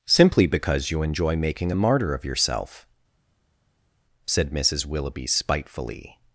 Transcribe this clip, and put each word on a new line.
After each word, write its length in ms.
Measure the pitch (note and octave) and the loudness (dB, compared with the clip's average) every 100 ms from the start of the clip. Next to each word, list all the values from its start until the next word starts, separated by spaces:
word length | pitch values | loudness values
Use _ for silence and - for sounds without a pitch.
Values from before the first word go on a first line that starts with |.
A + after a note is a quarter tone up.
| - | 2
"Simply 400 | - F3+ - E2+ | 6 6 8 4
because 420 | D#2+ - C#2+ C2+ | 2 0 -2 -2
you 140 | D#2+ | -2
enjoy 320 | D#2 D2+ D#2+ | -2 0 0
making 360 | D#2+ D#2 - F2 | 0 -2 -2 -2
a 40 | |
martyr 400 | F#2 A2 C3+ F2 | 0 2 2 0
of 100 | C2+ | -4
yourself!" 640 | C#2 B1 - A1+ G1+ - _ _ _ _ _ _ _ _ _ _ _ _ _ _ - | -4 -2 -2 -2 -6 -14 _ _ _ _ _ _ _ _ _ _ _ _ _ _ -4
said 260 | - D2 | -2 0
Missus 320 | D2 C#2+ D2+ | 0 -2 -2
Willoughby 400 | D2 D2 C#2 C2+ | -4 -6 -6 -8
spitefully. 960 | B1+ - - D2+ - - A#1+ - - - _ | -4 -4 0 -4 -4 -10 -8 -10 -16 -20 _